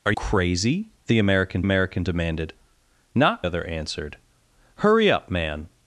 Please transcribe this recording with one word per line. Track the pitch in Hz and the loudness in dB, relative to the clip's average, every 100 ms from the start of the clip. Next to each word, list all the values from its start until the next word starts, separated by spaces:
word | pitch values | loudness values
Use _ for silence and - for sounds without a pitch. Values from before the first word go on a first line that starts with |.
"Are | 104 | 0
crazy?" | 107 - 101 90 87 110 175 220 _ - | -2 0 0 0 0 0 -2 -6 _ 0
the | 113 | 2
American | 98 95 92 92 | 4 2 2 -2
American | 98 95 92 - | 0 0 0 -2
demanded. | 90 85 85 80 78 - _ _ _ _ _ | -4 -2 -2 -4 -8 -10 _ _ _ _ _
"Not | 113 156 233 | 2 2 0
other | 87 85 87 | -4 -4 -6
answered. | 82 78 - 76 - _ _ _ _ _ - | -8 -8 -10 -12 -16 _ _ _ _ _ -2
"Hurry | 208 220 208 | 2 4 4
up, | 104 - | 2 -2
man." | 90 78 76 82 _ | -4 -2 -6 -10 _